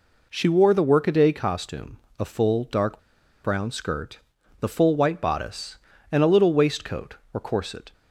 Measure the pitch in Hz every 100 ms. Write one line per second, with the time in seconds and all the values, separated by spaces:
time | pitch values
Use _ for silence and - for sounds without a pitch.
0 | _ _ _ - 175 170 196 196 143 147
1 | 160 160 151 147 104 92 - - 52 -
2 | _ - 110 - 110 113 123 110 107 -
3 | _ _ _ _ - 98 107 - - 76
4 | - - _ _ _ _ 113 - 165 151
5 | 147 170 82 76 58 - - - _ _
6 | _ 147 156 196 190 147 151 - - 71
7 | - - _ 120 - 107 90 - - _
8 | _